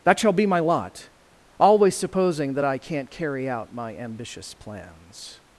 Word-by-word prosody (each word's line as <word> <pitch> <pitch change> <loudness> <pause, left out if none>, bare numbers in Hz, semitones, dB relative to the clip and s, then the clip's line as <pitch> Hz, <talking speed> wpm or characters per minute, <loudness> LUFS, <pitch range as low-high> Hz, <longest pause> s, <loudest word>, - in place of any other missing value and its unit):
That 180 +1 +5
shall 210 -1 +3
be 205 +3 +2
my 180 -4 +2
lot, 165 -2 -3 0.5
always 205 -2 +6
supposing 175 -7 -2
that 140 0 -1
I 135 -2 -1
can't 140 -3 -8
carry 135 -5 -6
out 115 -3 -8
my 115 -2 -10
ambitious 120 -1 -13
plans. 90 -5 -18
140 Hz, 160 wpm, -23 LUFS, 120-180 Hz, 0.5 s, always